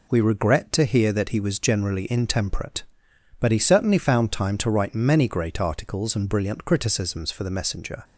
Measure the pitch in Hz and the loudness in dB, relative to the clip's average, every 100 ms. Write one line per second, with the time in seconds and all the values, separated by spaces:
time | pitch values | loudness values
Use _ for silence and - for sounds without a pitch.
0 | _ 120 110 107 104 135 - - 143 127 | _ 2 2 2 4 2 2 0 2 4
1 | 107 104 101 113 101 101 - 104 101 95 | 2 0 -2 -2 -2 -2 0 0 0 -2
2 | 95 120 120 120 101 - - - - _ | -2 -2 0 -2 0 -2 -4 -10 -14 _
3 | _ _ _ - 120 110 - - 107 101 | _ _ _ -2 0 2 4 4 4 2
4 | - 120 113 - 98 101 117 107 101 110 | 4 2 2 -2 -2 -2 0 0 0 0
5 | 123 156 120 90 82 - 87 - - 95 | 2 4 2 0 -4 -2 -2 -4 -8 -6
6 | 110 107 98 104 98 113 - 170 113 - | -4 -4 -2 -2 -2 -6 -2 0 0 -4
7 | 90 - 80 - 95 95 - - - 95 | -6 -6 -10 -6 -6 -4 -6 -8 -10 -12
8 | - | -14